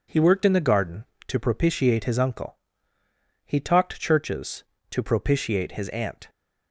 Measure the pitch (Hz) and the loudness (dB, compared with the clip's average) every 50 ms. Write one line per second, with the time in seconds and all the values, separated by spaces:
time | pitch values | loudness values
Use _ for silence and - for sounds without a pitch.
0 | _ _ - 160 156 170 190 190 - 196 185 185 151 - 107 98 98 85 85 104 | _ _ 0 4 4 4 4 4 4 2 2 4 4 4 2 2 2 -2 -8 -12
1 | - _ _ _ - - - 120 - 127 107 - 160 170 - - 135 123 117 110 | -14 _ _ _ -10 -6 -6 -2 0 0 0 2 0 -2 0 2 2 2 2 2
2 | - 127 117 123 127 131 120 - - - _ _ _ _ _ _ _ _ _ _ | -2 -2 -2 0 -2 -2 -4 -8 -10 -12 _ _ _ _ _ _ _ _ _ _
3 | _ _ _ _ _ _ _ _ _ _ - 143 - - 175 180 180 _ - - | _ _ _ _ _ _ _ _ _ _ -4 -4 0 2 2 2 2 _ -10 -12
4 | - - 160 151 - - 95 69 - - - - _ _ _ _ _ _ - 123 | 0 0 0 0 0 -4 -8 -6 -6 -10 -12 -14 _ _ _ _ _ _ -6 -6
5 | 113 - 117 104 _ - 143 139 - - 107 95 90 - - - 101 - - 117 | -2 0 -2 0 _ 0 0 0 0 -2 -2 -2 -2 -4 -6 -8 -8 -6 -6 -6
6 | 113 82 - _ - - _ _ _ _ _ _ _ _ | -6 -6 -8 _ -20 -20 _ _ _ _ _ _ _ _